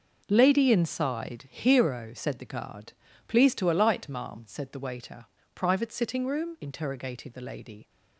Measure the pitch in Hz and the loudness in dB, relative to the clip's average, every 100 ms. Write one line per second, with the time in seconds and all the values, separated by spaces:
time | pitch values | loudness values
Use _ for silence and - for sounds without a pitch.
0 | _ _ _ 214 269 277 262 202 170 - | _ _ _ 6 6 6 4 4 2 -2
1 | 143 117 - 120 - - 247 269 170 123 | -4 -2 -6 -10 -14 -2 4 4 4 -2
2 | 113 117 - 117 - 127 123 104 104 _ | -10 -6 -4 -4 -8 -8 -8 -12 -16 _
3 | _ _ _ 226 269 - 180 165 220 196 | _ _ _ 4 4 4 0 4 2 2
4 | - 131 120 110 117 - 135 135 131 123 | -4 -8 -8 -12 -12 -10 -8 -8 -8 -8
5 | - 117 - _ _ - 180 185 226 - | -12 -16 -18 _ _ -4 0 0 -2 -4
6 | 240 254 254 294 339 330 143 - 151 131 | -4 -2 -2 -4 -6 -8 -10 -6 -6 -4
7 | 131 127 123 123 123 120 117 107 - _ | -8 -10 -12 -10 -10 -10 -12 -16 -18 _
8 | _ | _